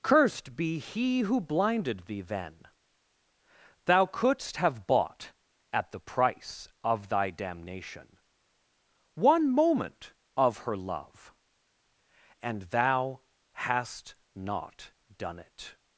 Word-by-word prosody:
Cursed 265 Hz, -, +5 dB
be 165 Hz, +2 st, -2 dB
he 255 Hz, -, 0 dB
who 240 Hz, +4 st, +2 dB
blinded 180 Hz, -, 0 dB
thee 100 Hz, +3 st, -8 dB
then! 90 Hz, -4 st, -8 dB, 1.2 s
Thou 185 Hz, +2 st, +7 dB
couldst 255 Hz, +8 st, 0 dB
have 135 Hz, -, 0 dB
bought, -, -, +1 dB, 0.4 s
at -, -, -1 dB
the -, -, -11 dB
price -, -, -1 dB, 0.2 s
of 115 Hz, -3 st, -1 dB
thy 100 Hz, -1 st, +1 dB
damnation, 90 Hz, -1 st, -11 dB, 1.0 s
one 300 Hz, +4 st, +6 dB
moment 310 Hz, +5 st, +2 dB, 0.2 s
of 130 Hz, -5 st, +3 dB
her -, -, -4 dB
love, 95 Hz, -1 st, -9 dB, 1.1 s
and 115 Hz, -4 st, -5 dB
thou 130 Hz, +6 st, +1 dB, 0.3 s
hast 125 Hz, -2 st, -3 dB, 0.2 s
not 100 Hz, +1 st, -8 dB, 0.2 s
done -, -, -8 dB
it! -, -, -16 dB
130 Hz, 105 wpm, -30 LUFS, -, 1.2 s, Thou